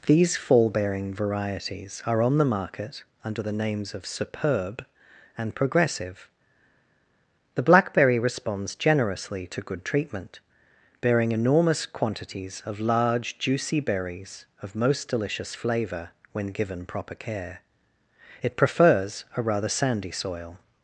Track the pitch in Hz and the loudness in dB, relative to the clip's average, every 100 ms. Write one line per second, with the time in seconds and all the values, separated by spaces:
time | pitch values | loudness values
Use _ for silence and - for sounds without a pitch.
0 | - 156 175 - - 123 113 107 101 98 | 6 6 6 2 4 6 6 2 0 -2
1 | 98 95 104 101 101 98 - 95 98 - | -4 -2 -2 0 -2 -4 -8 -10 -12 -8
2 | - 113 120 147 143 101 92 - 107 - | -2 2 4 4 2 0 -4 -8 -10 -12
3 | - _ 113 107 107 107 107 104 101 98 | -20 _ -6 -4 -4 -2 -2 -4 -6 -10
4 | - - 107 - 156 117 92 120 - _ | -10 -8 -8 -2 0 0 -2 -8 -16 _
5 | _ - - - 110 - 135 170 165 - | _ -20 -16 -8 -8 -2 0 2 0 -2
6 | 92 92 - _ _ _ _ _ _ _ | -10 -12 -20 _ _ _ _ _ _ _
7 | _ _ _ _ _ - 135 180 185 - | _ _ _ _ _ -2 6 6 6 4
8 | 135 120 123 - - 101 98 - 156 156 | 4 4 0 -2 -6 -4 -6 0 2 4
9 | 110 90 - 98 90 - - 92 - 143 | 2 -2 -8 -10 -8 -10 -8 -8 -2 -2
10 | 160 95 101 - _ _ _ _ _ _ | -2 -8 -10 -18 _ _ _ _ _ _
11 | 123 120 113 113 120 151 170 151 - - | 2 2 2 2 4 4 4 0 -4 -4
12 | 113 98 101 98 95 - 113 104 110 113 | -2 -2 -8 -10 -10 -10 -10 -4 0 2
13 | 120 120 117 - - 135 - 156 135 95 | 2 0 -4 -6 -2 -2 -2 -2 0 -2
14 | 90 90 95 - - _ 101 107 123 143 | -4 -8 -14 -18 -20 _ -10 0 0 0
15 | - 120 101 - 98 - 117 117 104 87 | -2 -2 -2 -6 -8 -6 -2 -2 -2 -6
16 | 85 _ _ 107 101 95 98 90 87 104 | -10 _ _ -6 -6 -4 -4 -4 -8 -8
17 | - 90 - 104 87 92 _ _ _ _ | -8 -10 -8 -8 -8 -14 _ _ _ _
18 | _ _ - - 123 - 139 - 170 107 | _ _ -20 -6 -6 2 2 8 6 6
19 | 98 - - - 113 104 101 - 135 110 | 0 -10 -8 -4 0 0 0 0 0 0
20 | 95 - 98 87 85 87 _ _ | -4 -6 -6 -6 -10 -16 _ _